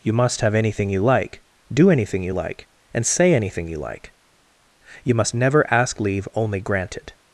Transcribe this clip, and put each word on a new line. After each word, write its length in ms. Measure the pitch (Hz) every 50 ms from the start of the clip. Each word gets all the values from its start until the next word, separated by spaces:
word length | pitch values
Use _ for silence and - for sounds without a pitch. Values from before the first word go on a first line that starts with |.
| _
"You 100 | 107 107
must 280 | 117 123 120 - -
have 140 | 120 107 104
anything 340 | 110 113 110 - - 104 98
you 100 | 98 95
like, 440 | 98 127 131 110 - - - - _ _ _ _ _ _
do 200 | 113 135 170 196
anything 320 | 175 127 104 - - 92 92
you 100 | 90
like, 380 | 92 90 80 87 - - - _ _ _ _ _ -
and 120 | 117 113
say 280 | - - - 175 180 170
anything 340 | 120 104 92 - 87 82
you 100 | 82 82
like. 360 | 76 69 57 57 - - - _ _ _ _ _ _ _ _ _ _ _ _ _ _ _ - - - _
You 100 | 127 120
must 200 | 113 104 - -
never 340 | 117 127 135 139 151 - -
ask 280 | 117 120 123 - - -
leave 260 | 107 101 98 98 98 - _
only 280 | 107 113 107 101 95
grant 340 | 95 - 101 95 90 - -
it!" 200 | - - - - _ _ _